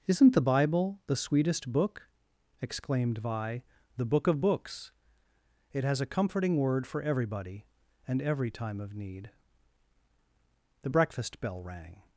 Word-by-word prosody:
"Isn't 250 Hz, +8 st, +9 dB
the -, -, +5 dB
Bible 155 Hz, +9 st, +2 dB
the 140 Hz, -, +1 dB
sweetest 150 Hz, 0 st, +1 dB
book!" 175 Hz, -, -1 dB, 0.5 s
exclaimed 120 Hz, -5 st, -2 dB
Vi, 115 Hz, +1 st, -5 dB, 0.3 s
"the 125 Hz, -, -1 dB
Book 150 Hz, +8 st, +1 dB
of 165 Hz, -5 st, +3 dB
books; 195 Hz, -4 st, -1 dB, 0.8 s
it 135 Hz, -1 st, -3 dB
has 140 Hz, 0 st, 0 dB
a -, -, 0 dB
comforting 185 Hz, 0 st, 0 dB
word 130 Hz, -2 st, +1 dB
for 150 Hz, -, -5 dB
everybody 105 Hz, -9 st, -4 dB, 0.4 s
and 130 Hz, +1 st, -1 dB
every 145 Hz, -5 st, -1 dB
time 105 Hz, -2 st, -7 dB
of 100 Hz, 0 st, -10 dB
need." 100 Hz, +1 st, -11 dB, 1.5 s
The 135 Hz, -, -5 dB
breakfast 135 Hz, -5 st, +1 dB
bell 90 Hz, -6 st, -6 dB
rang. 90 Hz, +1 st, -14 dB
130 Hz, 140 wpm, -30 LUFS, 110-150 Hz, 1.5 s, Isn't